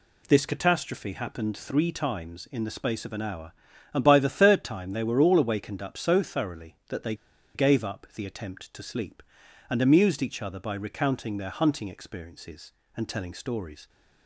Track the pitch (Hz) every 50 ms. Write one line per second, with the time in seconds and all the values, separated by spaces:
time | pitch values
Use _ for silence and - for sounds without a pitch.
0 | _ _ _ _ _ - 147 139 - - 139 139 - 175 175 170 - - 127 -
1 | - 104 90 - 120 - _ - 110 107 104 - - - 127 143 165 175 165 -
2 | 156 135 110 87 82 82 87 87 - - - 120 110 110 - - - 127 113 107
3 | - 117 110 104 107 107 95 82 80 82 _ _ _ _ _ - - _ - 143
4 | 117 147 143 143 131 135 - - 196 208 208 - - - 117 95 90 92 98 113
5 | 113 113 117 131 151 175 185 170 131 113 110 104 - - 104 90 98 - _ -
6 | - - 175 190 190 - - 147 113 92 87 82 82 82 _ _ _ _ 131 -
7 | - 113 110 - _ _ _ _ _ _ _ - 135 139 143 123 110 98 98 -
8 | - _ _ - 101 95 _ - 98 95 92 - - - - - - - - 127
9 | 101 - - - - _ _ _ - - - - _ - 131 117 127 131 147 175
10 | 208 202 151 - 139 113 - - 107 98 87 95 - 110 101 101 101 104 - -
11 | 147 139 131 117 - 117 104 101 98 95 - - 160 156 143 - 110 98 90 -
12 | - - - 90 82 85 82 - - - 78 - - - _ _ _ _ _ -
13 | 110 - - 107 92 87 85 - - - 120 110 92 78 73 - - _ _ _
14 | _ _ _ _ _